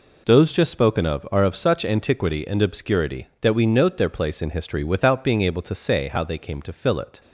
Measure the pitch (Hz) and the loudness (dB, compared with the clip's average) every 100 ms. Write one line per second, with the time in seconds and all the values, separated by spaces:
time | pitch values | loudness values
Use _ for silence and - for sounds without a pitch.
0 | _ _ - 123 160 - 165 - 113 107 | _ _ 4 6 6 2 0 2 2 2
1 | 82 71 - 98 98 - 170 170 90 107 | 0 -2 -2 2 2 2 0 0 0 -2
2 | - 131 92 78 - 101 104 - - 95 | 0 -2 -2 -4 -4 0 0 -2 -2 0
3 | 73 65 - _ 117 110 113 113 180 180 | 0 -6 -12 _ 0 2 2 4 2 0
4 | 87 - 78 - 78 80 - 73 76 92 | -4 -2 -4 -4 -6 -6 -6 -6 -2 0
5 | 131 131 135 113 92 85 - - - 95 | 2 0 0 0 0 -2 -6 -6 -2 -2
6 | 69 - 80 78 - 76 - - 135 82 | -2 -6 -6 -8 -8 -10 -10 -6 -4 -4
7 | - - _ | -6 -16 _